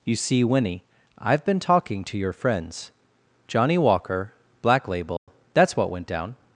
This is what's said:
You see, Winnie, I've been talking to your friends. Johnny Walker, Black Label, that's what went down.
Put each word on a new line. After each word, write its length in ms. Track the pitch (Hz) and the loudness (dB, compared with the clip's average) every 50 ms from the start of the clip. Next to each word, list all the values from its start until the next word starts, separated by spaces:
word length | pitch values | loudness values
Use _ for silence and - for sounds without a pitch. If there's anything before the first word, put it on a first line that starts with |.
| _ | _
You 120 | 120 117 | -2 -4
see, 280 | - - - 131 127 120 | -4 -2 0 2 2 2
Winnie, 400 | 113 131 135 120 92 87 92 _ _ _ _ _ _ _ - | 2 2 2 0 0 -4 -8 _ _ _ _ _ _ _ -8
I've 260 | - 107 135 151 - | 0 0 0 0 2
been 140 | 202 196 190 | -2 -2 -2
talking 440 | - - 180 180 - - 104 98 92 | 2 2 2 2 2 -2 -6 -6 -6
to 120 | - - | -6 -6
your 160 | 101 95 95 87 | -4 -4 -4 -4
friends. 560 | - - 127 110 90 80 85 - - - - _ _ _ _ _ _ _ _ _ _ _ | -2 -2 -2 -2 -2 -4 -8 -14 -16 -18 -18 _ _ _ _ _ _ _ _ _ _ _
Johnny 300 | - - 113 120 143 170 | -2 0 0 2 2 2
Walker, 540 | 180 156 120 98 90 - - 95 92 98 104 _ _ _ _ _ _ - | 4 4 4 4 2 0 -4 -4 -4 -4 -8 _ _ _ _ _ _ 2
Black 240 | 117 123 135 - | 2 2 2 2
Label, 440 | - 92 87 85 80 87 85 _ - _ _ _ _ _ | -2 -4 -4 -4 -6 -8 -10 _ -14 _ _ _ _ _
that's 220 | 151 185 - - | 4 4 4 2
what 160 | - 101 90 | -2 -2 -2
went 160 | 90 90 87 | -4 -8 -8
down. 280 | - 87 82 82 110 127 _ _ _ _ | -6 -6 -6 -6 -8 -12 _ _ _ _